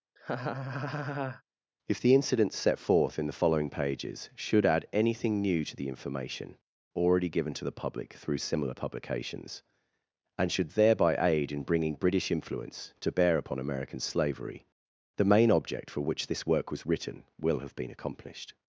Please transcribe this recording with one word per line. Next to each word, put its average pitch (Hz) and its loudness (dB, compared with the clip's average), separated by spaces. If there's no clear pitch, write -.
If 104 -2
the 123 8
incidents 117 2
set - 2
forth 80 2
in 76 -2
the 73 -4
following 78 2
pages 69 -6
should - 2
add 82 2
anything 110 0
new 87 2
to - -12
the 69 -6
information 65 -8
already 90 4
given 76 -2
to - -8
the 71 -2
Public - -8
through 73 -2
similar 71 -2
publications, 60 -8
and 92 0
should 87 -2
thereby 101 4
aid 78 2
in 71 -4
bringing 80 2
British 92 0
influence - -6
to 90 0
bear 87 4
upon 67 -4
American 67 -6
slavery, 62 -4
the 101 2
main 107 6
object 76 0
for - -4
which 73 -4
this - -6
work 78 2
was - -8
written - -4
will 80 0
have 65 -10
been 64 -8
accomplished. - -12